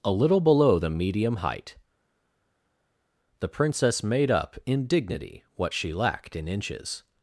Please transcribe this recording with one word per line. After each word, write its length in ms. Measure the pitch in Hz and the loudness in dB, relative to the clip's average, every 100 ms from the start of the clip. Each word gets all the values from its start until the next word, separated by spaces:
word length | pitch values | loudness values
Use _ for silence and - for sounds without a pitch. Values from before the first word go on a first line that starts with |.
A 80 | 104 | 0
little 280 | 98 156 190 | 2 4 4
below 400 | 160 147 143 87 | 6 6 6 6
the 100 | 82 | 2
medium 500 | 80 92 104 113 113 | 0 -2 0 -2 -2
height, 380 | 85 50 - - _ _ _ _ _ _ _ _ _ _ _ _ _ _ _ _ | -4 -6 -12 -20 _ _ _ _ _ _ _ _ _ _ _ _ _ _ _ _
the 80 | 98 | -8
Princess 540 | - 151 - 123 - | -2 -2 2 0 0
made 280 | 104 123 139 | -2 0 2
up 260 | 101 - - | 2 0 -10
in 220 | - 135 127 | -4 -2 0
dignity 560 | 175 107 - 57 - _ | 0 0 -8 -10 -18 _
what 200 | - 87 | -4 -4
she 200 | - 85 | -2 -6
lacked 440 | 82 113 - - 82 | -2 -2 -4 -10 -10
in 100 | 78 | -6
inches. 560 | 101 - - 62 - _ _ | -6 -6 -10 -10 -14 _ _